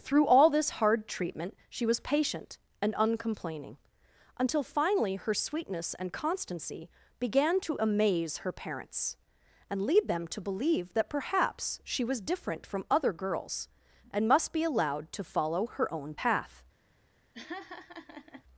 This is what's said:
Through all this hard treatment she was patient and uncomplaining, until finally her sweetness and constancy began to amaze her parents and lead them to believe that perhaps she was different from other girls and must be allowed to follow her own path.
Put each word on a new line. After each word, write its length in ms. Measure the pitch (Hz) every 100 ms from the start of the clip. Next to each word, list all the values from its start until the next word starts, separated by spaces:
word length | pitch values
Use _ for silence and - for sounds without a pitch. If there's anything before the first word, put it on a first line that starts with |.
Through 240 | - 285
all 240 | 302 254 311
this 320 | 294 - -
hard 260 | 214 220 214
treatment 480 | - 175 - 170 - _
she 160 | -
was 140 | 226 233
patient 580 | - 294 294 165 - - _ _
and 140 | 220
uncomplaining, 800 | - 220 226 226 214 170 156 123 - _ _ _ _ - -
until 260 | 254 311
finally 520 | - 285 320 403 208
her 200 | 190 -
sweetness 580 | 202 - 311 - 175 170
and 180 | - 185
constancy 760 | - 302 370 - 175 - 151 165 _ _ _
began 400 | 247 262 302 370
to 160 | - 277
amaze 580 | 220 208 214 175 165 -
her 140 | 185
parents 640 | - 175 139 - - - - _ _ _ _ _
and 140 | 196
lead 240 | 208 381 277
them 200 | 170 170
to 120 | -
believe 520 | 185 190 294 277 180
that 140 | 220 -
perhaps 680 | 285 - 381 247 - - -
she 200 | - -
was 160 | 233 254
different 460 | 190 359 - 160
from 180 | - 196 -
other 240 | 302 277
girls 560 | 165 190 151 - - - _ _ _ -
and 160 | 208 220
must 240 | 302 -
be 120 | 311
allowed 480 | 330 240 151 147 160
to 120 | -
follow 440 | 180 170 156 170 233
her 260 | - 262
own 220 | 160 143
path. 500 | 147 240 180 - - - _ _ _ _ _ _ 233 - 370 330 359 - - - - - 262 _